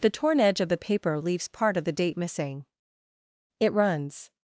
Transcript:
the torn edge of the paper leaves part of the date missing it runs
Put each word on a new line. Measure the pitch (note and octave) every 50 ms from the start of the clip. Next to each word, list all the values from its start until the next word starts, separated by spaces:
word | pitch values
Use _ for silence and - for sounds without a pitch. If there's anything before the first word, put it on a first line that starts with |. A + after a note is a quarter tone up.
the | - A3
torn | - - - D#4 D#4+ C#4+
edge | A3 G3+ F#3+ -
of | F#3+ E3
the | F3+ E3
paper | - - G3+ G#3 - F3 D3+ D3+
leaves | D3+ F3 F3+ F3 - -
part | - - A3 G#3+ G3
of | F3+
the | D#3 E3+
date | D3+ E3 F3 F3 -
missing | E3+ E3+ E3+ - - D3+ C#3 C3+ C#3 C#3 _ _ _ _ _ _ _ _ _ _ _ _ _ _ _ _ _ _ _
it | G#3+ G#3+
runs | - G#3 G#3 G3+ E3+ D3 C#3+ C#3+ - - - - _ _ _ _